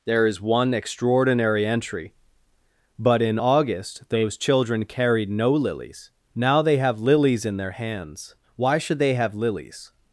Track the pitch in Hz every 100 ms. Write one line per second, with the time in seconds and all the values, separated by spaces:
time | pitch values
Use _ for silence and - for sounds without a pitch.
0 | - 113 110 92 107 117 127 120 - -
1 | 123 127 131 123 113 107 107 117 - 92
2 | 80 _ _ _ _ _ _ _ _ -
3 | 117 117 113 110 120 143 139 92 104 -
4 | - 113 110 - - 135 117 113 107 -
5 | 123 113 101 104 120 151 117 73 62 -
6 | - _ _ 113 127 147 156 143 131 110
7 | 117 151 143 117 107 98 95 90 113 107
8 | 80 76 - _ _ - 127 156 - 151
9 | 139 123 113 104 117 92 58 - - _
10 | _